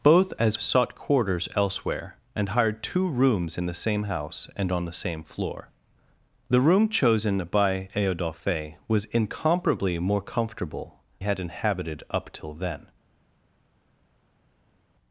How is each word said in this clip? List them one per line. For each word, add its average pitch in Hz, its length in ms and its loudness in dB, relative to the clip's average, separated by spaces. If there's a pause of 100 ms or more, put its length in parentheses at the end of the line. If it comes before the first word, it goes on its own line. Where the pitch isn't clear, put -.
Both, 180 360 6
as 113 200 4
sought - 360 0
quarters 98 600 0
elsewhere, 90 600 -2 (180)
and 101 140 0
hired 110 340 0
two 185 260 -2
rooms 120 480 2
in 90 80 -2
the 87 80 -2
same 104 300 -2
house 82 520 -6
and 92 160 -2
on 90 140 0
the 85 80 -6
same 80 300 -4
floor. - 460 -6 (800)
The 123 120 4
room 190 260 4
chosen 110 520 2 (120)
by 95 440 2
Eodolphe 85 800 -2 (120)
was 107 180 2
incomparably 117 920 0
more 98 240 0
comfortable 92 800 -6 (180)
had 101 180 -2
inhabited 87 720 -4
up - 220 -4
till 76 220 -10
then. 82 360 -6 (2250)